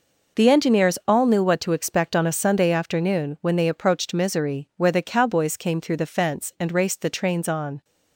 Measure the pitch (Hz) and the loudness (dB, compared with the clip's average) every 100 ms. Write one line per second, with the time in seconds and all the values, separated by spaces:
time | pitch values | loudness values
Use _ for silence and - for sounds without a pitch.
0 | _ _ _ - 226 294 285 214 185 175 | _ _ _ 2 4 6 4 4 2 0
1 | - 220 254 208 185 170 - 160 - 180 | 0 2 4 2 2 0 -2 -4 -2 -2
2 | 165 175 165 160 196 196 175 165 165 170 | 0 0 0 0 0 2 2 0 -2 -2
3 | 175 190 147 156 175 175 165 160 196 175 | -2 -2 -4 -4 -2 0 0 0 0 0
4 | - 170 190 170 147 139 143 - 175 175 | -2 -2 -2 -2 -2 -6 -10 -2 0 0
5 | - 233 247 170 156 - 180 165 - 160 | -2 0 2 0 0 -4 -4 -4 -4 -4
6 | 160 - 170 143 - _ 165 175 190 - | -2 -2 -2 -4 -10 _ -2 0 -2 -2
7 | 170 - 185 170 170 160 147 139 _ _ | -6 -4 -4 -2 -4 -4 -6 -10 _ _
8 | _ | _